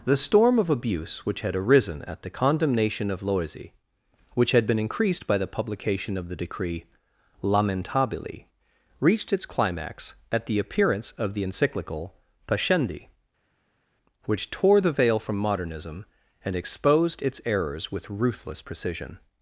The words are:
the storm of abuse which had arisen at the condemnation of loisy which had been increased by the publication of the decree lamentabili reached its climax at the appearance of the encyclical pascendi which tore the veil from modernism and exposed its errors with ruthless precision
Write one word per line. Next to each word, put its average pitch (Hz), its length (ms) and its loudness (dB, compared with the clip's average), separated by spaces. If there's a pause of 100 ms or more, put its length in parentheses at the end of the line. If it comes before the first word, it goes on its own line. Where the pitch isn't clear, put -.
the 135 140 2
storm 233 400 6
of 180 140 2
abuse 113 560 -2
which 101 140 -2
had 92 140 -2
arisen 95 480 4
at - 200 -10
the 90 80 -10
condemnation 127 800 0
of 95 100 -6
loisy 98 520 -4 (600)
which 120 180 2
had 117 140 4
been 110 140 2
increased 175 480 0
by 101 100 2
the 95 80 0
publication 101 720 -4
of 90 100 -6
the 87 80 -6
decree 85 500 -4 (580)
lamentabili 101 1000 0 (540)
reached 196 320 2
its - 140 -2
climax - 720 -4 (160)
at 113 160 -2
the 107 100 2
appearance 113 600 0
of 104 160 -2
the 101 80 -2
encyclical 90 720 -2 (320)
pascendi 120 600 0 (1160)
which - 240 -2
tore 202 320 4
the 180 100 2
veil 117 280 2
from 104 180 -4
modernism 90 680 -4 (360)
and 95 120 -4
exposed 151 680 0
its 135 240 -4
errors 87 460 -2
with 95 180 -8
ruthless 104 540 -4
precision 85 580 -8 (220)